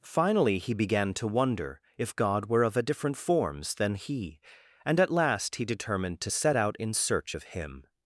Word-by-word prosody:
Finally 165 - +3
he 95 +6 -4
began 105 -2 +1
to 110 - -3
wonder 115 - -1 0.2
if - - -4
God 105 +1 0
were 115 0 +4
of 115 +1 0
a 125 - +4
different 145 +2 -2
forms 85 - 0
than 105 -1 0
he, 100 - -7 0.5
and 155 +4 +2
at 185 -2 +5
last 165 -3 +2
he 120 - -3
determined 95 -7 -3
to - - -3
set 150 -3 +3
out 105 -3 +1
in 110 -1 -5
search 105 - +1
of - - -8
Him. 70 -2 -11
110 Hz, 195 wpm, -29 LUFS, 100-140 Hz, 0.5 s, at